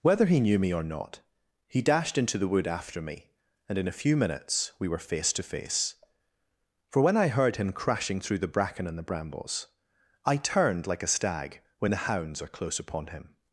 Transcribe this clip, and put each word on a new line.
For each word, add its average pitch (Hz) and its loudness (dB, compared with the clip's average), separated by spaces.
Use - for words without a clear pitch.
Whether 208 6
he 175 6
knew 104 6
me 92 2
or 82 -2
not, - -6
he 131 0
dashed 151 4
into 120 0
the 98 2
wood 92 2
after 85 -6
me; 76 -10
and 101 -2
in 92 0
a 87 -2
few 151 0
minutes - -2
we 95 -2
were 82 -2
face - -2
to 90 -4
face, - -4
for 139 4
when 175 4
I 208 4
heard 127 2
him 98 0
crashing 101 -2
through 98 -2
the 92 0
bracken 95 -2
and 82 -6
the 82 -8
brambles, - -6
I 143 4
turned 120 2
like 90 -2
a 87 -2
stag 80 -2
when 104 2
the 101 2
hounds 82 -4
are 71 -10
close - -6
upon 78 -8
him. 71 -14